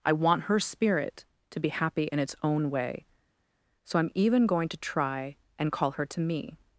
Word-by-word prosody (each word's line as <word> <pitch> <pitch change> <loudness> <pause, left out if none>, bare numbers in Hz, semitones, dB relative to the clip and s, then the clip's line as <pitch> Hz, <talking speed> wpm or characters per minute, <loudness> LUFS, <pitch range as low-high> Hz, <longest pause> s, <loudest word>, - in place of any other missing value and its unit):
I 155 - +4
want 165 +2 +4
her 210 +1 +3
spirit 200 -6 0 0.3
to - - -6
be 160 - +1
happy 160 0 0
in 145 - 0
its 140 -1 -2
own 150 -1 +1
way, 130 -3 -3 0.8
so 170 - +1
I'm 160 - 0
even 230 +5 +5
going 170 -5 +2
to - - -7
try 135 -2 -3 0.2
and 150 0 -1
call 140 -2 0
her 145 0 -3
to 170 - -8
me. 165 -2 -3
155 Hz, 195 wpm, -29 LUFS, 145-170 Hz, 0.8 s, even